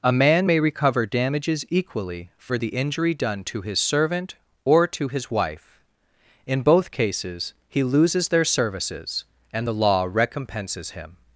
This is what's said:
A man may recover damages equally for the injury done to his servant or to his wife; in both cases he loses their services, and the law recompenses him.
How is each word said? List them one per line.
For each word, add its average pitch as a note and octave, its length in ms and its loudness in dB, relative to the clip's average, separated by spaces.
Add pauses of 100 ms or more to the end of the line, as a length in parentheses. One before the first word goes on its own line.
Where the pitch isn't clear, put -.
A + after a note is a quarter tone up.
A B2+ 80 4
man D3 360 4
may E3+ 160 4
recover C3+ 440 2
damages C#3 640 -2
equally F#2 680 -4
for - 200 -4
the A#2 120 -2
injury D3 480 -2
done G#2+ 300 -4
to G#2 160 -6
his G2 180 -4
servant D#3+ 560 -2 (280)
or E3 220 6
to D3 220 -6
his B2+ 240 -6
wife; E2+ 480 -4 (680)
in C3+ 160 -2
both E3 300 4
cases G2 600 -4 (160)
he C#3 140 -2
loses D#3+ 460 2
their E3 160 2
services, F#2+ 840 -4 (260)
and A#2 160 -4
the A#2 60 -2
law G2+ 340 4
recompenses G#2+ 840 -4
him. D#2+ 260 -14 (180)